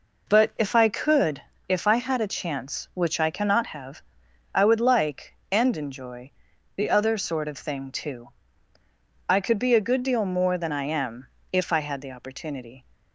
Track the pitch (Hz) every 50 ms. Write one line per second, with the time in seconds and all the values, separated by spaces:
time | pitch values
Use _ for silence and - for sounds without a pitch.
0 | _ _ _ _ _ _ 202 214 220 - _ - 214 - - 233 226 220 - -
1 | - 302 311 285 196 156 143 147 - _ _ _ _ - 185 175 - 208 220 240
2 | 240 247 262 247 220 202 - - - 175 147 127 123 143 - - - _ _ 185
3 | 180 160 - - 160 160 - - 208 202 202 233 233 - - 147 131 131 151 -
4 | - _ _ - _ _ _ _ _ _ - - 202 214 226 214 233 254 254 214
5 | 156 151 147 - - - _ _ _ _ 190 214 254 262 208 156 147 143 131 139
6 | 127 123 123 123 123 135 _ _ - _ _ _ _ _ _ - 143 - 180 202
7 | 208 220 226 208 - - 170 156 151 151 143 - - 156 143 135 135 135 - -
8 | - 151 131 120 120 120 _ _ _ _ _ _ _ _ _ _ _ _ _ _
9 | _ _ _ _ _ - 180 202 190 - 226 202 240 254 240 220 190 226 247 262
10 | 254 262 254 233 208 185 180 180 180 185 180 175 165 160 147 143 139 143 160 147
11 | 135 120 117 123 131 _ _ _ _ _ - 185 180 - 175 156 147 147 143 135
12 | 135 135 131 123 - 131 135 - - 156 143 131 120 117 127 131 _ _ _ _
13 | _ _